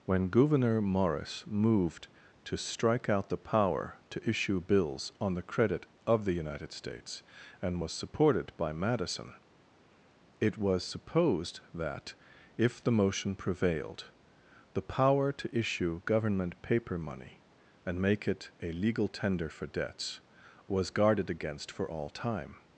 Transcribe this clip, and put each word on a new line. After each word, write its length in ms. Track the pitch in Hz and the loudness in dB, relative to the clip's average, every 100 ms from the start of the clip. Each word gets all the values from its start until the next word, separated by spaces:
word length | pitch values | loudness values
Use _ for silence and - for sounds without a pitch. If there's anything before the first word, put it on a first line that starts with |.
When 240 | - 95 92 | 2 2 4
Gouverneur 520 | 113 151 143 123 110 | 4 6 4 4 2
Morris 640 | 101 95 92 73 - - | 2 2 2 0 -4 -12
moved 600 | - 104 110 110 85 - - - - _ | -4 2 4 4 2 -2 -20 -20 -20 _
to 120 | - 90 | -8 -6
strike 500 | - - 113 120 - | -6 0 2 2 0
out 220 | 101 - | 0 0
the 80 | 90 | -6
power 640 | - 110 98 69 - - _ | 0 2 2 0 -6 -12 _
to 200 | - 123 | -6 -2
issue 300 | 110 - 95 | -2 0 -2
bills 520 | 85 101 80 67 - _ | 2 2 2 -4 -10 _
on 140 | 104 | -2
the 80 | 90 | -2
credit 420 | - - 107 85 - _ - | -4 0 2 0 -6 _ 2
of 180 | 113 | 2
the 80 | 101 | 2
United 380 | 87 76 71 73 | -2 -4 -8 -10
States 500 | - 62 58 - - - - - - | -12 -12 -12 -14 -16 -16 -20 -20 -6
and 180 | 90 87 | -4 -2
was 140 | 82 | -4
supported 640 | - 98 - 151 104 71 | -6 -10 2 4 4 -2
by 160 | - 80 | -4 -4
Madison, 640 | 78 101 120 85 - - - _ _ _ _ _ _ _ _ _ _ | -2 -2 -2 -4 -6 -10 -18 _ _ _ _ _ _ _ _ _ _
it 180 | 110 107 | 0 2
was 300 | 98 92 - | 2 2 0
supposed 720 | - - 160 175 87 85 - - | -10 0 2 4 2 -4 -12 -14
that, 420 | 85 78 67 - - - - - | -6 -6 -6 -12 -18 -20 -20 -14
if 260 | - 117 - | 0 0 2
the 120 | - | 2
motion 420 | 113 98 - 101 | 4 4 2 -4
prevailed, 760 | 95 - 90 92 80 53 - - _ _ _ _ - _ | -4 -4 0 0 0 -6 -12 -18 _ _ _ _ -20 _
the 80 | 101 | -8
power 520 | - - 135 139 139 | -4 2 4 4 0
to 240 | - - 117 | -4 -4 -2
issue 440 | 107 - 87 82 | -2 -2 -2 -2
government 560 | - 110 110 98 90 - | 2 2 2 0 -2 -6
paper 360 | - 117 - 87 | 0 0 0 -6
money 460 | 76 67 64 - _ _ _ _ | -6 -10 -14 -20 _ _ _ _
and 160 | - 90 | -6 0
make 240 | 95 104 | 2 2
it 260 | - 92 - _ | 0 -4 -8 _
a 100 | 87 | -8
legal 380 | 82 107 117 101 | -2 0 0 -2
tender 400 | - 104 90 80 | 0 -2 0 -4
for 180 | - 76 | -6 -6
debts 540 | 87 73 - - - _ - - - | -4 -6 -6 -10 -10 _ -20 -20 -20
was 260 | - 95 90 | -2 0 0
guarded 380 | - 104 104 92 | 4 4 4 0
against 440 | 85 80 73 - | -4 -6 -6 -12
for 180 | - 98 | -8 -6
all 180 | 80 73 | -4 -8
time. 500 | - 120 104 69 - _ | -6 -6 -4 -8 -16 _